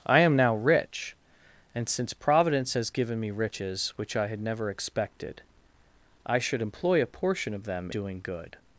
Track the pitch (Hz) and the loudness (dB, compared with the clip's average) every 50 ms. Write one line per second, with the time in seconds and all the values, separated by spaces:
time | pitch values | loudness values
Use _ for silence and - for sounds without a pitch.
0 | _ - 123 151 175 165 147 131 127 120 113 107 113 143 165 - - - - - | _ 6 6 6 8 6 6 6 4 4 2 2 4 4 4 4 2 -2 -12 -12
1 | - - - _ _ _ _ _ _ - - - _ _ _ 123 113 - - - | -12 -12 -16 _ _ _ _ _ _ -20 -20 -20 _ _ _ -4 -2 -2 -2 -2
2 | 123 117 - _ - 147 147 160 170 170 147 135 131 127 - 127 113 - - 131 | -2 -6 -6 _ 2 4 4 6 4 4 2 0 0 0 -2 -2 -2 -2 -2 -2
3 | 123 113 117 113 110 104 101 104 110 104 - - 101 95 95 92 - - - - | -2 0 -2 -4 -4 -4 -2 -2 -2 -2 -2 -6 -6 -6 -4 -4 -6 -6 -4 -8
4 | 107 - - 113 104 104 110 104 107 110 113 110 110 104 98 - - - _ 113 | -8 -4 -2 -2 -2 -2 -4 -4 -4 -4 -4 -2 -4 -6 -4 -6 -8 -4 _ -2
5 | 104 - _ _ - - - - - _ _ _ _ _ _ _ _ _ _ _ | -2 -2 _ _ -12 -12 -12 -14 -20 _ _ _ _ _ _ _ _ _ _ _
6 | _ _ _ _ _ - 120 127 120 - - 117 113 104 - - - 175 185 160 | _ _ _ _ _ 0 0 0 0 0 -2 -2 -2 -4 -6 -2 0 2 4 4
7 | 123 - - - - - 190 - - 113 107 101 110 104 92 90 90 90 - 107 | 2 2 -2 -2 -2 -2 -2 -2 -4 -6 -6 -6 -6 -6 -6 -4 -4 -4 -4 -4
8 | 101 98 92 92 - - 90 82 80 80 - - _ _ _ | -4 -6 -8 -8 -8 -8 -8 -8 -10 -14 -18 -20 _ _ _